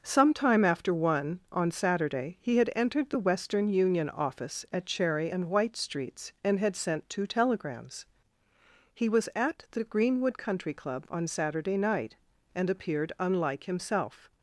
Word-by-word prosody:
Some 280 +3 +6
time 240 -8 +5
after 175 +1 +3
one 160 +1 0
on 175 -1 +1
Saturday 165 -4 -1
he 240 0 +2
had 240 - +5
entered 250 +5 +1
the 255 -7 -1
Western 195 +3 +1
Union 185 -6 +3
office 140 -2 -5
at 180 -1 -3
Cherry 165 -3 0
and 180 -1 -3
White 210 +4 +2
Streets 135 -4 -6
and 200 0 +2
had 205 -2 0
sent 160 -4 -3
two 200 0 -3
telegrams. 230 +1 -1 0.9
He 230 -2 +1
was 225 -1 +3
at 270 +9 -1
the 230 - -2
Greenwood 250 +4 +1
Country 185 -7 -4
Club 130 -3 -7
on 170 -1 -3
Saturday 160 +4 -1
night, 200 - 0 0.4
and 185 +1 0
appeared 160 -5 -2
unlike 175 -7 0
himself. 180 -2 -3
185 Hz, 155 wpm, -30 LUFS, 165-220 Hz, 0.9 s, Some